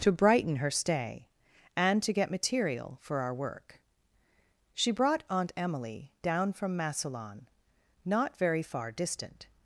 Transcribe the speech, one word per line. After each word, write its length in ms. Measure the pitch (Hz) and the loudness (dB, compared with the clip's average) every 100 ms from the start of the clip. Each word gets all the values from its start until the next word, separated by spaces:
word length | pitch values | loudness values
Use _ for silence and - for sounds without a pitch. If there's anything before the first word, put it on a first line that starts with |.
To 100 | 208 | 4
brighten 440 | 175 202 240 - | 6 6 6 4
her 160 | 139 143 | 0 0
stay, 560 | - - 156 117 120 - _ _ - - - | 0 0 0 -2 -10 -16 _ _ -20 -8 0
and 240 | 185 208 | 4 4
to 100 | 208 | 2
get 200 | 202 196 | 0 0
material 680 | 185 - 254 185 120 123 127 | 0 -2 0 0 -2 -6 -14
for 180 | - 143 | -6 -2
our 160 | 127 | -2
work, 440 | 127 139 - - - _ _ _ _ _ _ _ _ _ | -4 -6 -6 -16 -20 _ _ _ _ _ _ _ _ _
she 160 | - 240 | -2 0
brought 340 | 220 269 311 - | 2 2 2 0
"Aunt 220 | 190 175 | -2 -2
Emily" 560 | - 175 147 117 107 139 _ | -4 -4 -4 -6 -10 -14 _
down 300 | 175 170 196 | -2 0 0
from 220 | 185 190 | -2 -4
Massillon, 720 | 180 156 143 151 123 107 101 - _ _ _ _ _ | -2 -2 -4 -6 -6 -10 -14 -20 _ _ _ _ _
not 320 | 175 208 277 | -2 0 0
very 280 | - 175 160 | 0 0 0
far 280 | 160 139 117 | -2 -6 -6
distant. 540 | 113 175 - - - - _ | -4 -4 -4 -8 -14 -20 _